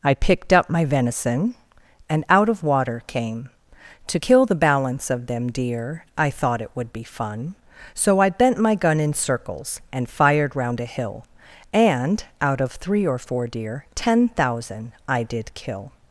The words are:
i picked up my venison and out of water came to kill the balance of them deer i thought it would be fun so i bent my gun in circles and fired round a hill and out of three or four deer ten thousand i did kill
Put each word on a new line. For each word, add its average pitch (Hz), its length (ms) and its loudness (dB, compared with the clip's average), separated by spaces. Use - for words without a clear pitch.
i 139 100 2
picked - 380 2
up 180 180 4
my 165 160 2
venison 131 680 0
and 156 200 0
out 202 200 6
of 202 160 -4
water 131 420 0
came 117 440 -6
to - 100 -2
kill 254 300 6
the 202 80 0
balance 139 560 2
of 123 160 -2
them 120 240 -2
deer 120 540 -4
i 151 140 2
thought 120 320 -2
it 107 120 -10
would 120 180 -6
be 117 120 -10
fun 117 500 -8
so 196 260 2
i 196 80 6
bent 240 300 2
my 220 160 2
gun 160 260 2
in 147 140 0
circles - 680 -4
and 127 160 -4
fired 147 460 2
round 123 260 -4
a 120 40 -6
hill 113 420 -8
and 190 500 2
out 139 200 0
of 127 120 -2
three 202 340 -2
or 127 120 -2
four 123 280 -4
deer 110 380 -8
ten 233 340 2
thousand 117 640 -4
i 127 140 0
did 113 320 -8
kill 101 380 -10